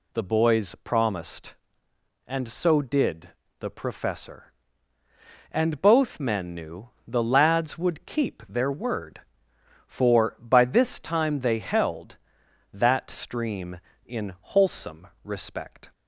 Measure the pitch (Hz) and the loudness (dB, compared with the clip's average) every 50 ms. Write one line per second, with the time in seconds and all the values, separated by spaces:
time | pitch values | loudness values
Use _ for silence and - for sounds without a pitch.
0 | _ _ _ 113 101 90 110 110 117 117 113 113 104 - - _ _ - 120 113 | _ _ _ -6 -4 0 2 2 4 4 4 2 0 -4 -10 _ _ -2 0 2
1 | 113 110 98 87 80 - - - - - - _ _ _ _ _ _ _ _ _ | 2 0 -2 -4 -8 -10 -14 -14 -16 -18 -20 _ _ _ _ _ _ _ _ _
2 | _ _ _ _ _ - 131 135 127 113 - - - 170 160 147 143 120 - 143 | _ _ _ _ _ -8 -6 -6 -6 -6 -8 0 2 2 4 2 2 0 2 2
3 | 127 95 80 82 - - _ _ _ _ _ _ - 101 - - - 127 113 - | 2 2 0 -6 -16 -20 _ _ _ _ _ _ -10 -10 -10 -6 -8 -8 -8 -4
4 | - 104 90 - - - 78 - - _ _ _ _ _ _ _ _ _ _ _ | -6 -6 -4 -6 -12 -14 -16 -18 -20 _ _ _ _ _ _ _ _ _ _ _
5 | _ _ _ _ _ - - - - _ - 160 160 160 151 - - 202 226 269 | _ _ _ _ _ -20 -20 -20 -20 _ -2 -2 0 0 -2 4 6 6 6 6
6 | 269 - - - 147 123 107 95 87 87 85 85 80 78 82 95 120 - _ _ | 4 0 -4 -6 -2 -2 0 -2 -2 -4 -8 -8 -8 -8 -10 -12 -12 -16 _ _
7 | _ - 117 123 117 117 127 135 151 160 165 165 165 151 - 165 175 180 160 - | _ -4 -2 -2 0 2 4 4 4 4 2 0 -2 -6 -8 -4 -4 -4 -4 -6
8 | _ - - 302 285 - - - - - 98 120 127 139 139 151 208 254 196 90 | _ -6 -4 -2 -2 -2 -4 -10 -20 -6 -4 -2 -2 -2 -2 -4 -4 -4 -4 -6
9 | 82 78 - - _ _ _ _ _ _ _ _ _ _ _ _ _ _ - - | -6 -10 -18 -20 _ _ _ _ _ _ _ _ _ _ _ _ _ _ -2 2
10 | 131 123 120 117 110 110 - _ - 117 127 123 123 123 139 226 262 - - - | 4 6 6 6 4 2 -2 _ -2 4 6 6 6 6 2 2 2 2 -4 -10
11 | - - 170 165 156 156 147 139 120 120 117 110 101 - - 226 156 95 85 82 | -8 -4 -2 -2 0 0 -2 -2 0 0 -2 -2 -4 -2 0 0 0 0 -4 -8
12 | 87 - - _ _ _ _ _ _ _ _ _ _ _ - 101 117 120 131 131 | -14 -18 -20 _ _ _ _ _ _ _ _ _ _ _ -2 2 2 4 4 2
13 | _ - - - - - - 120 117 113 104 95 90 87 90 87 _ _ _ _ | _ -10 -12 -12 -12 -8 -6 -4 -4 -4 -4 -6 -6 -8 -10 -12 _ _ _ _
14 | _ - 123 113 104 98 92 _ _ - - 202 196 185 - - - 85 78 80 | _ -10 -8 -6 -6 -6 -8 _ _ 0 2 2 2 2 0 -6 -8 -10 -14 -14
15 | 95 101 _ _ _ 104 104 98 - - - 87 78 - _ - - - _ _ | -20 -20 _ _ _ -8 -8 -6 -8 -8 -10 -10 -10 -10 _ -20 -20 -20 _ _
16 | _ | _